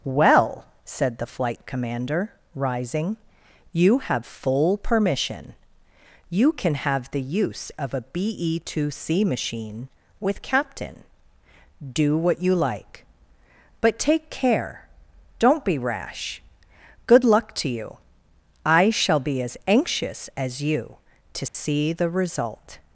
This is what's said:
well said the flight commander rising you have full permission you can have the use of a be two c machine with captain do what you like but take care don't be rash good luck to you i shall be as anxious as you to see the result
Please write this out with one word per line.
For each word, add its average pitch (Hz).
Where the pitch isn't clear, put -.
well 143
said 123
the 120
flight 120
commander 127
rising 135
you 185
have 127
full 151
permission 170
you 240
can 170
have 139
the 143
use 139
of 139
a 131
be 175
two 147
c 165
machine 117
with 196
captain -
do 147
what 165
you 185
like -
but 226
take 311
care 160
don't 233
be 170
rash 117
good -
luck 220
to -
you 110
i 165
shall 175
be 135
as 120
anxious 196
as 131
you 147
to -
see 147
the 170
result 170